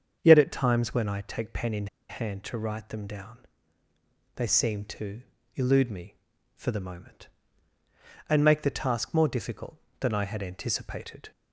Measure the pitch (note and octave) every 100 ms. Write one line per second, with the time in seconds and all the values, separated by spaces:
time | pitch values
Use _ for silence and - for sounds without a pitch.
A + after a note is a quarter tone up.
0 | _ _ E3 D3+ C#3 - B2+ A#2+ A#2+ B2
1 | G#2 G2+ - - A2+ - A#2+ G#2+ G2+ _
2 | - - A2 G2 - A2+ A2 G#2+ G#2 A2
3 | G2+ G2+ G2+ A#2 - _ _ _ _ _
4 | _ _ _ - A#2+ - A#2+ G#2 G#2 -
5 | G#2 G#2+ - _ _ - B2+ C3+ B2 F#2+
6 | F2+ _ _ _ _ _ - G#2 F#2 F2
7 | - _ - _ _ _ _ _ _ _
8 | - - - D3+ D3+ D3+ C#3 - C3+ A#2+
9 | - D#3+ D#3 A#2+ - G#2+ - - _ _
10 | B2 G#2+ G2 G#2+ F#2+ F#2+ A#2 - - -
11 | - C#3+ - _ _